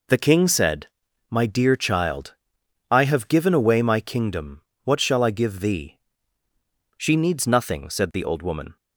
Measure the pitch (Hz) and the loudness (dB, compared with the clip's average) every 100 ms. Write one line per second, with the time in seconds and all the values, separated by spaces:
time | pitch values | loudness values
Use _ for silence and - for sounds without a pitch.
0 | _ 127 - 165 180 - 85 76 - _ | _ 0 4 4 4 2 0 -2 -12 _
1 | _ _ _ 113 117 110 127 131 - 92 | _ _ _ -2 -2 2 2 2 0 0
2 | 82 69 67 _ _ _ _ _ _ 123 | -2 -4 -10 _ _ _ _ _ _ 2
3 | 135 147 - 160 175 170 110 113 117 110 | 4 0 2 2 4 2 4 4 2 0
4 | - 123 110 87 73 71 _ _ - 143 | -2 -4 -4 -6 -10 -16 _ _ -4 -2
5 | - 127 120 101 117 98 104 90 71 _ | 0 2 0 0 -4 -2 -4 -4 -8 _
6 | _ _ _ _ _ _ _ _ _ _ | _ _ _ _ _ _ _ _ _ _
7 | - 160 165 156 - 120 - 76 76 - | -2 0 0 -2 0 0 0 -8 -8 -4
8 | 95 95 73 80 87 76 73 _ _ | -4 -4 -4 -6 -4 -8 -10 _ _